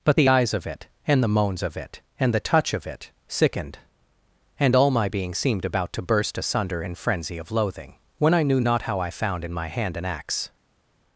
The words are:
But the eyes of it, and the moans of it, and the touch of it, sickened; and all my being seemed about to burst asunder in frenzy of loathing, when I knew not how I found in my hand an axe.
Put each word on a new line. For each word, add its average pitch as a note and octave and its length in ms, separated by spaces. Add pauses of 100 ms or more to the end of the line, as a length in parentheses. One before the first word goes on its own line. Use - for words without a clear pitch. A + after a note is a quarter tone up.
But C#3+ 140
the C3+ 160
eyes B2+ 240
of F#2 140
it, - 220 (200)
and C#3 160
the A2 40
moans G#2 340
of F2+ 160
it, - 240 (180)
and B2 140
the A2 60
touch - 340
of F#2 120
it, - 260 (160)
sickened; F2 500 (840)
and C3 160
all C#3 140
my A2+ 180
being F#2 280
seemed G#2 300
about F2+ 280
to G2 100
burst G#2+ 340
asunder F#2 460
in F2+ 140
frenzy F2 420
of D#2+ 140
loathing, G2 460 (200)
when D#3+ 160
I E3+ 80
knew C3+ 180
not A#2+ 220
how G#2 160
I F2 120
found F2+ 340
in E2+ 80
my E2 160
hand F#2+ 280
an F2 80
axe. - 460 (640)